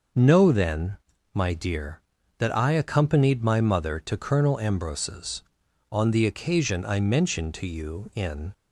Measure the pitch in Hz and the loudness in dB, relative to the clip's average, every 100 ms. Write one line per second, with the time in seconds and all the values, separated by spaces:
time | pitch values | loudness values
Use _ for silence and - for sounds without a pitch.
0 | _ 123 127 175 196 110 85 78 90 101 | _ 4 6 8 6 4 0 -2 -4 -8
1 | _ _ _ 101 90 80 92 80 73 80 | _ _ _ -2 -2 -2 -4 -4 -8 -14
2 | _ _ _ _ 113 110 131 160 147 147 | _ _ _ _ -2 0 0 0 0 0
3 | 147 151 135 131 113 110 110 92 78 78 | 2 4 4 2 2 2 2 2 -2 -8
4 | - 107 - 143 147 127 107 95 82 73 | -6 -8 -2 0 2 0 -2 -2 -4 -8
5 | - - - - _ _ _ _ _ 107 | -10 -10 -12 -14 _ _ _ _ _ -2
6 | 113 113 110 - - 175 143 90 107 101 | 0 2 0 -2 -2 -2 0 -4 -2 0
7 | 101 127 175 - 80 - 92 80 78 85 | 2 2 0 -2 -6 -6 -8 -8 -8 -10
8 | 110 113 90 73 92 - _ | -10 -6 -6 -6 -10 -12 _